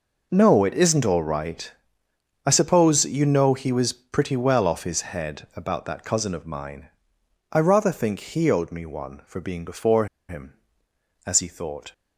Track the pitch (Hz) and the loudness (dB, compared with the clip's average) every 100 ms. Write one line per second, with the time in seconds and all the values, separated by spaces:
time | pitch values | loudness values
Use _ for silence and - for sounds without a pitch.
0 | _ _ _ 185 214 117 98 139 175 156 | _ _ _ 4 6 6 4 2 2 4
1 | 113 87 78 76 80 - - _ _ _ | 2 0 0 -4 -4 -10 -16 _ _ _
2 | _ _ _ _ - - - 175 165 147 | _ _ _ _ 0 2 4 6 6 4
3 | - 135 147 143 135 131 131 123 120 - | -2 0 2 4 4 2 -2 -2 -2 -6
4 | _ - 147 131 127 127 92 80 87 82 | _ -2 -2 0 2 2 2 -2 -4 -6
5 | - 90 78 71 - - 87 85 - 76 | -6 -8 -8 -10 -16 -12 -8 -8 -8 -12
6 | - 110 104 85 78 73 69 71 76 _ | -6 -4 -4 -8 -10 -12 -12 -16 -20 _
7 | _ _ _ _ _ 156 160 208 208 - | _ _ _ _ _ 0 4 2 2 -2
8 | 110 98 - 160 165 92 85 85 80 73 | -4 -4 -6 -2 0 0 -2 -8 -10 -10
9 | 67 69 _ 95 87 87 85 - 113 113 | -12 -14 _ -10 -8 -8 -10 -2 2 4
10 | 104 _ - 82 69 _ _ _ _ _ | 2 _ -16 -14 -14 _ _ _ _ _
11 | _ _ - 92 90 - 80 71 - _ | _ _ -4 -4 -4 -10 -10 -10 -16 _
12 | _ | _